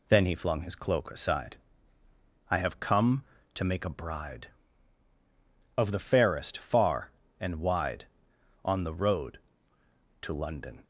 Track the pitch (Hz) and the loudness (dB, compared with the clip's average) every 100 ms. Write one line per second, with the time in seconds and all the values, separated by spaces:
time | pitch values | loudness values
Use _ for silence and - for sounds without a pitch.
0 | _ 107 90 82 87 78 85 - - 82 | _ 6 6 0 -2 -2 -4 -6 -2 -2
1 | - - - 73 58 - _ _ _ _ | -2 -2 0 -2 -4 -18 _ _ _ _
2 | - _ _ _ _ 90 87 - - 104 | -20 _ _ _ _ -2 -2 -4 2 4
3 | 117 135 - - _ - 92 92 92 69 | 4 0 -4 -20 _ -4 -2 -2 -6 -8
4 | 82 78 73 62 - _ _ _ _ _ | -8 -8 -10 -14 -18 _ _ _ _ _
5 | _ _ _ _ _ _ _ - 104 101 | _ _ _ _ _ _ _ -2 0 -2
6 | - 127 110 76 - - - 117 95 67 | 4 6 6 2 -6 -8 0 2 4 0
7 | - _ _ _ 92 80 87 90 71 55 | -8 _ _ _ -6 -2 0 0 -2 -6
8 | - _ _ _ _ _ - 95 82 82 | -16 _ _ _ _ _ -2 -2 -2 0
9 | 101 92 65 - _ _ _ _ _ _ | 0 0 -2 -14 _ _ _ _ _ _
10 | _ _ - 76 78 76 64 55 | _ _ -8 -6 -6 -8 -12 -16